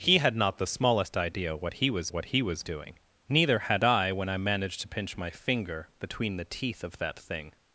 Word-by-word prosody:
He 180 +1 +9
had 125 - +3
not 100 -4 +2
the 95 - -1
smallest 115 +1 +2
idea 85 -2 -2
what 85 +2 -6
he 135 0 +3
was 90 -8 -3
what 85 -2 -4
he 130 0 +3
was 85 -6 -3
doing; 75 -4 -9 0.3
neither 155 +5 +6
had 105 -1 +1
I 115 -6 +5
when 95 0 -3
I 95 - -1
managed 95 -1 -1
to 100 - -5
pinch 105 -1 -6
my 85 -3 -6
finger 90 -10 -3
between 105 -4 -4
the 85 -1 -6
teeth 125 -4 -5
of - - -9
that - - -4
thing. 80 -2 -8
95 Hz, 225 wpm, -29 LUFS, 85-115 Hz, 0.3 s, He